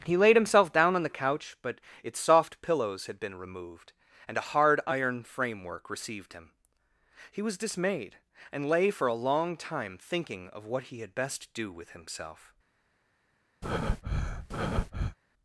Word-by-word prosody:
He 175 +2 +2
laid 215 +4 +10
himself 205 -6 +7
down 165 +3 +6
on 180 - +2
the 150 - -2
couch, 135 +3 -2
but - - -6 0.2
its - - -7
soft 160 0 +6
pillows 100 - -1
had 100 - -11
been 95 - -7
removed 90 -2 -14 0.4
and - - -3
a - - -5
hard 150 0 +6
iron 125 -2 -1
framework 110 -8 -6
received 100 -7 -9
him. 85 -2 -19 0.8
He 200 - -6
was 220 -3 -3
dismayed, 195 -5 -3 0.3
and 140 0 -4
lay 175 +5 +4
for - - 0
a 115 - +1
long 145 +8 0
time 120 - -7
thinking 120 - -6
of 105 +1 -16
what 130 +3 -4
he 125 -2 -14
had 105 -2 -13
best 130 +1 -5
do 110 -4 -6
with 85 0 -16
himself. - - -13
135 Hz, 150 wpm, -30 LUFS, 105-170 Hz, 0.8 s, laid